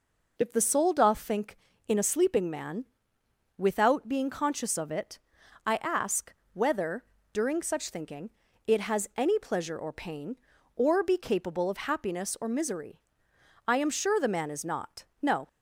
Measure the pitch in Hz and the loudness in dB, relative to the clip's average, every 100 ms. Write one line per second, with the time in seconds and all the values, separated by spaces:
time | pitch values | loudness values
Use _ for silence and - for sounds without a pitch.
0 | _ _ _ _ 233 233 220 277 349 294 | _ _ _ _ -2 0 2 4 4 6
1 | 214 220 - 208 208 - _ _ - 214 | 4 4 -2 -4 -4 -14 _ _ 0 2
2 | 196 302 370 220 175 147 143 180 262 _ | 2 2 4 4 0 -6 -6 -8 -10 _
3 | _ _ _ _ _ - 190 208 220 302 | _ _ _ _ _ 0 0 4 4 4
4 | 220 269 269 - 294 285 240 - 156 156 | 0 -2 -2 0 -2 -2 -4 -4 -2 -4
5 | - - _ _ - - - 226 320 302 | -6 -18 _ _ -20 -8 -2 -2 -2 -2
6 | 196 - - _ _ 180 262 233 160 208 | -2 -4 -6 _ _ 0 0 2 -2 -4
7 | _ _ _ 208 247 330 - 311 - 175 | _ _ _ -2 0 0 -2 -6 -6 -10
8 | 156 147 190 _ _ _ - 220 202 214 | -10 -10 -12 _ _ _ 0 0 2 -2
9 | 202 - 285 427 - 190 160 156 156 - | -2 0 2 2 0 -4 -2 -6 -8 -8
10 | 175 151 147 262 _ _ _ - 262 359 | -10 -8 -10 -12 _ _ _ 0 4 4
11 | 359 359 - 190 180 170 180 196 - 302 | 2 0 0 -2 0 -2 -2 -2 -4 -4
12 | 196 175 202 - 233 247 311 180 135 - | -2 -4 -6 -4 -2 -2 -2 -6 -10 -18
13 | _ _ _ _ _ _ - 254 302 - | _ _ _ _ _ _ 0 2 2 0
14 | 392 427 262 175 151 147 165 151 - - | 2 2 2 0 -2 -6 -4 -4 -6 -16
15 | - _ 285 170 139 _ | -20 _ 0 0 -2 _